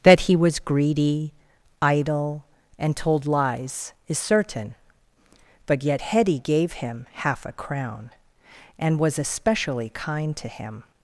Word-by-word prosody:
That 185 -1 +11
he 185 - +5
was 170 -3 +3
greedy, 150 +1 +1 0.5
idle, 145 0 +1 0.3
and 155 0 -1
told 155 -1 0
lies, 135 -3 -1
is 160 -4 -1
certain; 125 - 0 0.9
but 140 -3 +1
yet 145 -2 +1
Hetty 215 -9 +2
gave 155 +5 +1
him 120 -1 -9
half - - -2
a - - -10
crown, 120 -5 -8 0.7
and 160 -1 +1
was 155 -1 +1
especially 140 - -1
kind 155 0 -4
to 120 - -8
him. 110 0 -12
150 Hz, 130 wpm, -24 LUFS, 130-155 Hz, 0.9 s, That